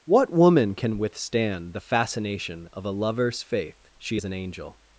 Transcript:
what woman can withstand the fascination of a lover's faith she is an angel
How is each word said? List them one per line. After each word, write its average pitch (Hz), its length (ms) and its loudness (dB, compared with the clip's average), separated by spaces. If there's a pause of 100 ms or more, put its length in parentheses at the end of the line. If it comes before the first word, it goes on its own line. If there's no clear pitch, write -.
what 233 260 4
woman 165 420 6
can 110 240 -2
withstand 101 760 -4
the 90 60 -8
fascination 101 920 -4
of 95 140 -12
a 101 40 -4
lover's 113 520 -2
faith 95 340 -4 (220)
she - 200 -6
is 104 120 -2
an 95 80 -6
angel 90 440 -10 (220)